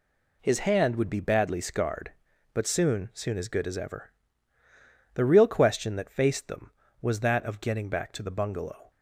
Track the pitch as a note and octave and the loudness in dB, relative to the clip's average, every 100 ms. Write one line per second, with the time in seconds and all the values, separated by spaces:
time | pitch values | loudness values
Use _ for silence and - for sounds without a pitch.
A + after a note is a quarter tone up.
0 | _ _ _ _ - B2 - G#3 C3+ A2+ | _ _ _ _ -2 0 2 2 2 0
1 | A2 G#2 F2+ A2 G2+ F2+ - - D#2+ - | -2 -2 2 2 2 -2 -4 -2 -2 -4
2 | - _ _ _ _ A2+ - - E3+ G#2+ | -12 _ _ _ _ -4 -2 2 2 0
3 | F#2 - - G#2 F#2+ G2 F2+ F#2 F#2 - | -4 -8 -4 -4 -2 -4 -4 -6 -8 -12
4 | - _ _ _ _ _ _ _ _ _ | -16 _ _ _ _ _ _ _ _ _
5 | _ - B2+ F#3+ A3+ - A#2+ - A2 G2+ | _ -2 6 8 6 6 4 4 -6 -6
6 | - - C3+ C3+ - - - _ _ _ | -6 0 0 0 -8 -12 -14 _ _ _
7 | A#2+ G#2+ A#2 A#2+ A#2 G#2 A#2+ A2 G2+ F2+ | -4 0 0 0 -2 -6 -4 -4 -4 -6
8 | F2 - G2 F#2+ G#2 F2+ E2 - - _ | -6 -10 -8 -4 -4 -4 -8 -12 -20 _